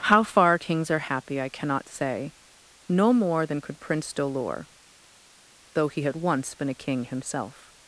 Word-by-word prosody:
How 210 +1 +9
far 180 -5 +6
kings 160 -1 -2
are 155 -2 0
happy 135 +1 -3
I 130 - -3
cannot 135 -1 -3
say, - - -4 0.5
no 200 +7 +5
more 170 -9 +3
than 150 -2 -4
could 150 - -13
Prince 155 -2 -3
Dolor, 135 -2 -3 1.0
though 155 -2 +2
he 150 +2 -5
had 140 -1 -1
once 160 -5 -1
been 145 -2 -4
a 130 - -6
king 130 -3 -2
himself. 130 +2 -7
150 Hz, 170 wpm, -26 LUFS, 135-170 Hz, 1.0 s, How